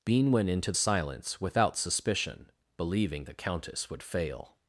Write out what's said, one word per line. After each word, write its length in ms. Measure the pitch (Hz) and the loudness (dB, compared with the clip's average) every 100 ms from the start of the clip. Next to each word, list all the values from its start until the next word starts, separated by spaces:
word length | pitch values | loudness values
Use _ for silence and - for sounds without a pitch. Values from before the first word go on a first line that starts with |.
Bean 280 | - 123 139 | 4 4 6
went 180 | 120 95 | 4 4
into 220 | 90 - | 2 0
Silence 680 | 90 - 98 73 65 - - | 0 2 2 0 -6 -10 -4
without 360 | 95 117 104 - | 0 2 2 2
suspicion, 760 | 87 - - 98 - - - _ _ - | -4 -2 0 0 -2 -8 -20 _ _ -6
believing 480 | 85 101 98 73 | 0 0 0 -2
the 100 | - | -8
Countess 560 | - - 87 - - - | -6 -4 -4 -6 -10 -8
would 140 | 69 | -10
fail. 520 | - 92 78 60 - _ | -4 -2 -2 -6 -14 _